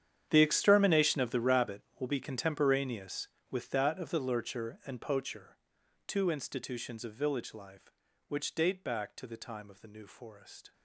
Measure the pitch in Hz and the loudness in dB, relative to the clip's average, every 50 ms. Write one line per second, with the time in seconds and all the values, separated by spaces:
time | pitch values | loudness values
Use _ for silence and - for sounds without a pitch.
0 | _ _ _ _ _ _ - 156 156 151 - - - 208 202 202 196 190 165 156 | _ _ _ _ _ _ 8 8 8 8 4 2 6 6 8 8 8 6 6 6
1 | 151 - - 147 127 113 - 120 117 127 131 127 120 104 101 104 _ _ _ _ | 4 4 2 0 0 0 0 0 2 4 4 4 4 0 -4 -10 _ _ _ _
2 | 131 127 143 135 - - 135 120 - 165 151 - 147 139 135 135 139 131 120 101 | -4 -2 -2 -4 -2 -4 -6 -2 -2 -2 0 2 4 4 4 4 2 -2 -4 -6
3 | 95 95 - - - _ _ _ _ _ - 120 - - - 135 135 147 165 185 | -8 -8 -10 -10 -10 _ _ _ _ _ -6 -6 -4 -2 -2 0 0 0 0 -2
4 | 170 135 - 160 131 127 123 120 113 - - 127 113 113 151 - - 143 131 120 | -6 -4 -2 -2 0 0 0 0 -2 -2 -6 -6 -6 -6 -8 -10 -10 -10 -10 -8
5 | - - 143 135 131 - - 107 92 - _ _ _ _ _ _ _ _ _ _ | -4 -2 -2 -2 -2 -4 -12 -12 -16 -20 _ _ _ _ _ _ _ _ _ _
6 | _ - - 202 196 180 160 143 - - - 131 - - 127 113 - - 120 110 | _ -4 -2 0 0 2 0 -2 -4 -6 -6 -8 -6 -6 -8 -8 -6 -8 -8 -8
7 | - 113 107 117 143 151 143 123 110 - - 107 98 98 98 95 _ - _ _ | -8 -10 -4 -2 -2 0 0 -2 -4 -6 -12 -14 -14 -16 -18 -20 _ -20 _ _
8 | _ _ _ _ _ _ 147 143 - - _ - 160 180 190 180 _ 135 120 110 | _ _ _ _ _ _ -4 -4 -4 -4 _ 0 0 0 0 -2 _ -4 -2 -2
9 | 104 - _ - - 117 117 113 - - 113 104 104 101 98 - - 107 104 107 | -4 -6 _ -14 -10 -10 -10 -10 -10 -10 -10 -10 -10 -14 -18 -18 -18 -16 -14 -14
10 | 107 98 - - 123 113 104 101 98 - - - _ - _ _ | -16 -16 -16 -16 -16 -16 -16 -18 -20 -20 -20 -20 _ -20 _ _